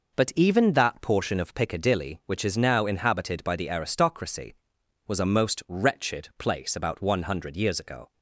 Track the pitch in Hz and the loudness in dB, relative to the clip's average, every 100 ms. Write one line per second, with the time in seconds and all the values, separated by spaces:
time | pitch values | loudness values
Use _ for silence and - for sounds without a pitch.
0 | _ - 131 - 185 208 226 143 120 - | _ 0 0 4 4 6 4 4 2 0
1 | - 101 - 95 85 - 117 85 117 104 | 0 0 2 -2 -2 -2 -4 0 0 0
2 | 69 82 - 95 104 101 127 117 104 95 | -2 -10 -6 -4 -2 2 2 2 0 0
3 | 113 110 - 87 - 87 85 85 80 - | 0 -2 -2 -4 -4 -4 -4 -4 -4 0
4 | 170 - 90 - 65 - _ _ _ _ | 0 0 -6 -6 -8 -18 _ _ _ _
5 | - 95 92 107 110 - - 90 127 - | -4 0 2 2 2 -2 -6 0 0 0
6 | - 71 - _ 123 76 65 - 82 - | -8 -8 -12 _ -4 -4 -6 -4 -4 -2
7 | 98 95 85 92 73 80 107 85 - 64 | 0 0 -2 -4 -4 -2 -2 -2 -8 -14
8 | 57 _ | -14 _